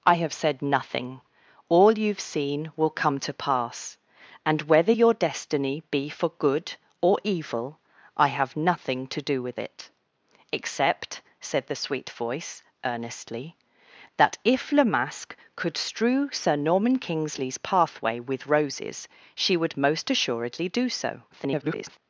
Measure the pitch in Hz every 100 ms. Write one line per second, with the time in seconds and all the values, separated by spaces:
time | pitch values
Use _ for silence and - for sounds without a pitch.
0 | - 170 160 - 156 135 143 135 - 127
1 | 123 131 _ _ _ _ _ 170 208 214
2 | 214 196 - 156 139 143 156 156 156 -
3 | 156 139 - - - 131 117 - - -
4 | _ _ - - 160 156 151 156 170 226
5 | 233 226 156 - - 147 139 147 _ 143
6 | 147 - 165 _ 147 143 - - _ _
7 | 175 220 214 180 151 117 127 156 _ _
8 | - - 147 135 131 156 165 170 - 127
9 | 131 - 139 135 123 117 110 - - _
10 | _ _ _ _ _ 147 - - 143 -
11 | - - _ _ - 143 - 139 - 135
12 | - - 117 143 - - _ _ 127 120
13 | 117 - - 117 151 _ _ _ _ -
14 | - - 143 - 220 254 - 294 247 131
15 | 127 - - - - - 170 - - -
16 | 233 262 277 - 180 147 147 185 233 262
17 | - 160 156 - 131 - - 190 165 -
18 | 113 117 120 131 135 151 147 - - -
19 | - _ - - - 175 165 139 139 156
20 | - 254 - 117 120 - 180 240 247 -
21 | - - _ - 139 143 147 - - -